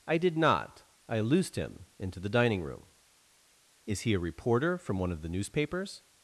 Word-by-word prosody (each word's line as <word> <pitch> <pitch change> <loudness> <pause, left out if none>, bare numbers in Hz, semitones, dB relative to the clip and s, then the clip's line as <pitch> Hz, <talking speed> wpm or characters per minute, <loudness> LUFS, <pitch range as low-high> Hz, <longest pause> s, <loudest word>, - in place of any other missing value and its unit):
"I 160 - +4
did 180 -1 +2
not. 160 -2 +3 0.2
I 115 - -1
loosed 155 - +2
him 95 - -6
into 95 -2 -8
the 100 +2 -6
dining 120 -6 +4
room." 70 -5 -11 1.0
"Is 100 -3 -3
he 110 +1 +2
a 100 - +2
reporter 120 - +1
from 105 - -4
one 90 -1 -1
of 85 - -7
the 85 - -9
newspapers?" 150 - -3
110 Hz, 185 wpm, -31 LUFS, -, 1.0 s, I